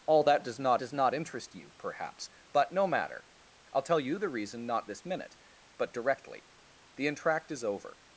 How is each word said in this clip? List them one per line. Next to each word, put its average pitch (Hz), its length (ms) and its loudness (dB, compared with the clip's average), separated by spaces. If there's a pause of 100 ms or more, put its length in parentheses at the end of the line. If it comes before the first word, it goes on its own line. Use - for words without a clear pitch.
All 156 180 6
that 143 200 6
does 117 160 -8
not 123 220 2
does 117 160 -6
not 131 200 2
interest 139 420 -8
you, 78 220 -18
perhaps, - 520 -10 (220)
but - 200 4
no 190 160 2
matter. 95 400 -2 (440)
I'll 135 100 2
tell 165 180 2
you 143 200 -2
the 196 100 -2
reason 117 360 -6
not 117 220 -2
this 101 180 -10
minute, - 320 -8 (400)
but 117 160 -2
directly 120 540 -4 (480)
the 135 120 0
entr'acte 156 440 0
is 131 120 -6
over. 101 360 -4 (180)